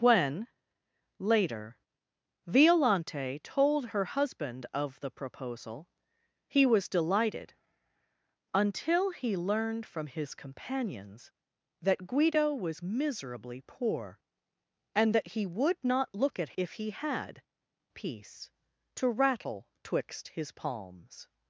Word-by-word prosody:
When, 210 - +5 0.7
later, 170 - +1 0.7
Violante 195 - +5
told 280 - +2
her 200 -3 0
husband 150 - -3
of 140 -2 -3
the 140 -2 -6
proposal, 125 +2 -9 0.6
he 280 -1 +7
was 220 -7 +4
delighted 195 +6 +1 1.0
until 325 - +2
he 240 - -2
learned 220 +5 -1
from 155 -6 -6
his 145 +1 -6
companions 135 - -7 0.5
that 190 -1 +2
Guido 300 - +4
was 175 - -4
miserably 175 - -4
poor, 240 -4 -3 0.8
and 220 +1 +5
that 225 - +3
he 215 -2 -2
would 265 - +1
not 255 -3 +1
look 270 +1 0
at 170 - -4
if 180 -2 -3
he 215 0 -5
had" 300 +9 -4 0.5
piece - - -10 0.4
to 255 - +1
rattle 240 - 0
twixt - - -4
his 155 -3 -7
palms." 95 -7 -9
200 Hz, 110 wpm, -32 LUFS, -, 1.0 s, he